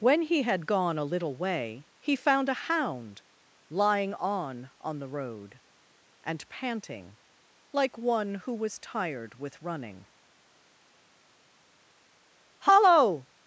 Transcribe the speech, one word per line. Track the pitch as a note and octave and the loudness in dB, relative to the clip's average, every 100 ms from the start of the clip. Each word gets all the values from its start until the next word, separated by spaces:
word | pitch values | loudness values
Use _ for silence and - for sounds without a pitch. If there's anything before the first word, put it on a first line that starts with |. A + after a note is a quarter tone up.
When | A3 D#4+ | 4 4
he | D#4 D#4+ | 2 0
had | B3 F#3 | 2 0
gone | D3+ G3+ F3+ D#3 | 0 0 2 0
a | |
little | D3 F3 E3 | -2 -2 -4
way, | C3 F#3 E3 A#2 A2+ - _ | -4 -4 -2 -4 -10 -16 _
he | - | -4
found | C#4 - C4+ C4+ | 0 2 2 0
a | C4 | -4
hound | - E4 B3 B2+ A2+ G2+ _ _ _ _ _ | -2 -2 -2 -6 -10 -16 _ _ _ _ _
lying | E3+ G#3 G3+ G3 | 0 2 2 -2
on | F#3 F#3 G3+ C#3+ B2 B2+ _ | -4 -4 -2 -4 -8 -14 _
on | D#3 D3+ | -8 -8
the | C#3 | -6
road | C#3+ C3 A2 G2+ B2 _ _ _ _ _ _ | -6 -6 -10 -14 -20 _ _ _ _ _ _
and | - D#3+ - | -8 -8 -10
panting, | - B3+ A#3 - A2+ F#2 G#2 _ _ _ _ _ | -8 -6 -6 -8 -14 -14 -20 _ _ _ _ _
like | C#4 C4+ - | 0 0 0
one | A#3+ A3+ G#3 G3 - | 0 0 -2 -6 -6
who | |
was | A3+ G#3+ - | -4 -6 -8
tired | - A3 F3 C3 A2+ | -8 -4 -4 -6 -10
with | A#2+ C#3 - | -10 -10 -8
running. | E3+ D#3+ A#2 F#2 G2 _ _ _ _ _ _ _ _ _ _ _ _ _ _ _ _ _ _ _ _ _ _ _ _ _ | -8 -8 -8 -14 -20 _ _ _ _ _ _ _ _ _ _ _ _ _ _ _ _ _ _ _ _ _ _ _ _ _
"Hollo! | - G4 F#4+ E4+ A#3 D3+ B2+ _ | 6 8 10 8 6 2 -8 _